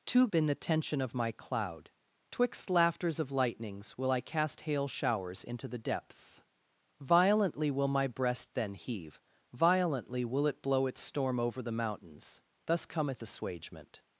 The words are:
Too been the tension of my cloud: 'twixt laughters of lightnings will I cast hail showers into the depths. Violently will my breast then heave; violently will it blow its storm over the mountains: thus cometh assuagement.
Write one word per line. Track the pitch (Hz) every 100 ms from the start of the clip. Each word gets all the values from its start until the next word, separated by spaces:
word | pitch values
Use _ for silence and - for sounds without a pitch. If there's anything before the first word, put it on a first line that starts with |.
Too | - 247 247
been | 165 151
the |
tension | 143 - 160 - 143
of | 127
my | 123 117
cloud: | - - 120 98 82 - _ _ _ _
'twixt | - 247 - -
laughters | 180 170 - 175 151
of | 135
lightnings | 135 127 98 110 98 - -
will | 131
I | 127
cast | - 160 151 -
hail | - 143 139
showers | - 131 110 92 92
into | - 120 123
the | 117
depths. | 120 95 _ - - - _ _ _ _ _ _
Violently | 135 170 190 214 196 135 151
will | 135 139
my | 139 135
breast | 120 127 123 -
then | - 104
heave; | 98 - 110 80 - _ _ _
violently | 123 165 185 175 135 - 123
will | 120 131 147
it | -
blow | 139 135 135
its | -
storm | - 147 131 123
over | 120 123
the | 117
mountains: | 113 113 104 87 76 - - _ _
thus | - 170 -
cometh | 165 147 131
assuagement. | 110 - 104 87 - 82 76 - _